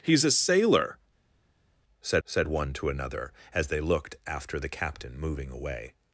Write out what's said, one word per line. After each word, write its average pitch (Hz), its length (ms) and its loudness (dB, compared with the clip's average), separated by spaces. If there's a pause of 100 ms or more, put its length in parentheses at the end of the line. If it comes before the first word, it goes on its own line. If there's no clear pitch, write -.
"He's 160 220 6
a 147 60 6
sailor!" 185 640 4 (1040)
said - 240 0
said 78 240 0
one 76 280 0
to 76 120 -4
another, 65 460 -6 (200)
as 78 140 0
they 76 140 -2
looked 80 340 0 (100)
after 76 360 -6
the - 80 -6
captain 67 500 -8
moving 73 320 -6
away. 62 440 -10 (180)